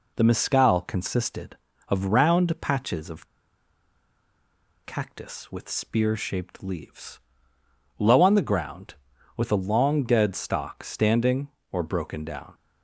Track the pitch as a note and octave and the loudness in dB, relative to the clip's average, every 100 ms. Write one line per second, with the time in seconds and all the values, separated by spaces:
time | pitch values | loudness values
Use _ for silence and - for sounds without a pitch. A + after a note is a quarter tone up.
0 | _ - A#2 A2+ - C3+ B2+ F2+ - F#2 | _ 2 4 4 2 4 4 4 0 -6
1 | - B2 - F2 E2 - _ _ _ F#2+ | -2 -4 -4 -8 -12 -18 _ _ _ -2
2 | F#2+ A2+ D#3 F3 F3 D#3+ - C3+ - E2 | 2 4 4 4 2 -2 -2 -4 -4 -8
3 | D#2 E2 - _ _ _ _ _ _ _ | -8 -14 -16 _ _ _ _ _ _ _
4 | _ _ _ _ _ _ _ _ - - | _ _ _ _ _ _ _ _ -12 -10
5 | C3+ - - - - F#2 - - - A2+ | -10 -12 -14 -16 -12 -12 -10 -12 -4 0
6 | A2 A2 - F#2+ F#2 - F#2+ F2+ - - | 0 0 -4 -6 -6 -10 -8 -8 -8 -18
7 | - - _ _ _ _ _ _ _ _ | -18 -20 _ _ _ _ _ _ _ _
8 | G#2+ B2+ F#3 G#3 C3+ F#2+ D2 E2+ G2 - | 4 6 6 4 2 -2 -2 -12 -18 -20
9 | _ _ _ - A#2 G2+ F#2+ A2 C#3 D3+ | _ _ _ -6 0 0 0 0 2 0
10 | B2 A#2 G#2 F2+ - E2+ C#2+ - - - | 2 2 2 -2 -6 -6 -6 -14 -16 0
11 | G#2+ A#2 B2 B2+ C#3+ _ _ F#2 D#2+ F2+ | 2 4 2 -2 -6 _ _ -6 -2 -4
12 | D#2+ D#2+ D#2 C#2+ C#2 _ _ _ | -4 -8 -8 -10 -12 _ _ _